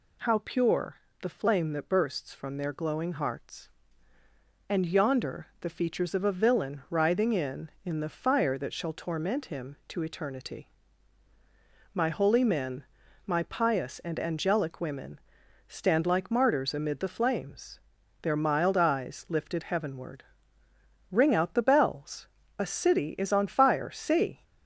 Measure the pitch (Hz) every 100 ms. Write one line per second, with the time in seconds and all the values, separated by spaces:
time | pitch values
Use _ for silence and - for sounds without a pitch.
0 | _ _ - 220 - 254 247 151 - -
1 | _ _ 180 - 226 196 160 147 - 190
2 | 143 - - - 135 139 143 143 160 156
3 | 170 147 139 - - - - _ _ _
4 | _ _ _ _ _ _ _ 196 175 190
5 | 220 269 151 - - _ 165 - 170 -
6 | 175 190 202 185 220 247 135 143 - 165
7 | 160 180 226 208 143 143 160 - 185 156
8 | 151 - 254 277 151 135 143 - 165 160
9 | - 160 165 277 - 139 127 147 - 175
10 | 160 - 147 135 - 110 - _ _ _
11 | _ _ _ _ _ _ _ _ - 190
12 | 160 160 202 233 247 156 131 127 - _
13 | - - - 170 165 - 233 208 131 -
14 | 170 156 165 160 190 214 165 - 165 139
15 | 143 147 _ _ _ - _ - 190 160
16 | 170 180 190 233 262 147 135 147 151 147
17 | 190 - 240 214 139 139 - - _ _
18 | _ _ 165 151 156 147 180 190 170 135
19 | 127 - - 160 - 170 - 170 143 135
20 | 123 135 - _ _ _ _ _ _ _
21 | _ 185 294 185 170 - 226 285 214 -
22 | - - - _ _ - 190 - 349 277
23 | 147 - 196 202 202 - 262 156 - -
24 | - 320 208 - _ _